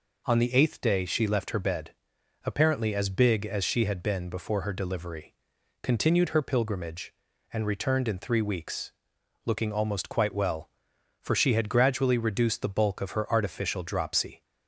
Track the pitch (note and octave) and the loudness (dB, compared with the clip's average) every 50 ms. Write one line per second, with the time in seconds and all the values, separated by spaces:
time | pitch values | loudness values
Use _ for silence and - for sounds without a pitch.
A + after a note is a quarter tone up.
0 | _ _ _ _ _ - A#2+ A#2 A#2+ A#2+ B2+ C3 D3+ D#3 - - - A2+ G2+ F#2+ | _ _ _ _ _ 2 4 4 4 4 6 4 4 4 2 -2 0 2 2 2
1 | F#2 F2+ - - A2+ G2+ G#2 G2+ - - - G#2 F#2 G2 F2+ D#2+ D#2 - _ _ | 0 -2 0 0 2 2 2 0 -2 -2 -4 -2 0 0 -2 -2 -6 -10 _ _
2 | _ _ _ _ _ _ _ _ _ - - - D#3 D#3+ D3+ A2+ A2+ A2 G2+ G2+ | _ _ _ _ _ _ _ _ _ -6 0 2 2 2 2 0 -2 -2 0 0
3 | G2+ G2 F#2+ F#2 B2+ B2 A2+ G#2 G#2 G2+ G2+ G#2 - - - B2 A2 G2+ G2+ F2+ | -2 -2 2 4 4 4 4 0 -2 -4 -4 -4 -4 -2 0 0 0 0 -2 -2
4 | - G#2+ G2 F#2 F2+ F2+ F2 F2+ - - G#2+ G2 F2 G#2 F#2 F#2+ F#2+ F2+ F#2 E2+ | -2 -2 -2 -2 -4 -6 -8 -8 -4 -2 -2 -2 -2 -4 -4 -4 -4 -4 -4 -6
5 | F2 F2 E2 D#2 D2+ - _ _ _ _ _ _ _ _ _ _ - - B2 G#2+ | -6 -8 -8 -10 -12 -14 _ _ _ _ _ _ _ _ _ _ 0 0 0 2
6 | - D#3 E3+ F3 F3 - - D#3 D3 - - B2 A2+ G#2+ G#2 F#2 F2 E2 E2 E2+ | 4 4 4 4 2 2 2 0 0 2 0 0 0 0 -2 -4 -4 -8 -8 -10
7 | - - _ _ _ _ _ _ _ _ - A2 A2 G#2 G#2 - - C3+ C3 C3 | -14 -14 _ _ _ _ _ _ _ _ -4 -4 -2 -2 -2 -2 0 0 0 2
8 | B2+ A#2 G2+ F#2 - - A#2+ A2+ G#2+ G2+ G2+ F2 - - - - - - _ _ | 0 0 -2 -4 -2 0 0 2 2 0 -2 -4 -4 -8 -10 -10 -10 -12 _ _
9 | _ _ _ _ _ _ _ _ _ A#2 G#2+ - A2+ G#2+ G#2 G#2+ A2 G#2+ G#2 G2 | _ _ _ _ _ _ _ _ _ -4 -2 0 -2 -2 0 0 0 0 0 -4
10 | - - - - G#2+ G#2 G#2 G2+ G2 F2+ E2 D#2+ - _ _ _ _ _ _ _ | -4 -2 0 0 0 2 2 0 0 0 0 -4 -8 _ _ _ _ _ _ _
11 | _ _ _ _ _ - A2+ - - C#3 A2 A2+ A2 G#2 - B2 B2+ C#3 C3 - | _ _ _ _ _ -2 0 2 2 2 2 2 0 2 4 4 4 4 4 2
12 | C#3 B2+ B2+ A#2 A2 A2+ G2 A#2 A#2+ A#2 - - - G#2+ F#2+ - G#2+ G#2 - - | 2 2 2 2 0 0 2 2 2 0 0 -2 -4 -2 0 2 0 0 0 -4
13 | G2+ - - G#2+ G#2+ - A2+ A2+ G#2 G2 - - G2+ - - G2 E2+ F2 G2+ F2+ | -8 -4 -2 -4 -2 0 0 0 0 -2 -4 -4 -4 -4 -4 -6 -6 -4 -2 -4
14 | E2 D#2+ - - - - - _ _ _ _ _ _ | -2 -2 -2 -4 -4 -4 -12 _ _ _ _ _ _